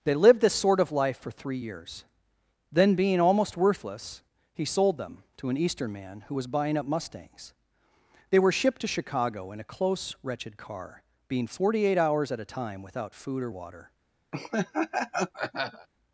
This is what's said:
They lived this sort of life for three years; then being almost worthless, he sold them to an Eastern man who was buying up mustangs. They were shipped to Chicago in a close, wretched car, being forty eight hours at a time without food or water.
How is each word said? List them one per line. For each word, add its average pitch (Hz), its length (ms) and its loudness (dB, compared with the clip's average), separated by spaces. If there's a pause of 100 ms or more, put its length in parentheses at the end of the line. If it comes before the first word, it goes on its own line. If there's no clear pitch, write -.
They 143 120 2
lived 208 260 8
this 214 120 4
sort 196 260 4
of 180 120 2
life 135 260 0
for - 140 -12
three 131 280 -8
years; 101 480 -12 (640)
then 196 240 6
being 185 240 2
almost 190 380 2
worthless, 170 680 -2 (300)
he 160 100 -6
sold 190 340 2
them 90 280 -12 (120)
to 135 120 -4
an 127 80 0
Eastern 147 340 -2
man 98 380 -12
who 147 60 -6
was 131 120 -4
buying 147 320 -2
up 135 80 -2
mustangs. - 680 -8 (760)
They 190 80 6
were 185 140 6
shipped - 300 0
to 220 60 -4
Chicago 117 640 -4
in 104 80 -10
a 110 80 -12
close, - 540 -4
wretched 117 340 -8
car, 92 460 -12 (260)
being 123 200 -2
forty 208 360 0
eight 196 140 2
hours 151 340 2
at 113 80 -4
a 104 60 -10
time 101 380 -8
without 101 320 -8
food 131 260 -6
or 123 80 -6
water. 87 440 -14 (2250)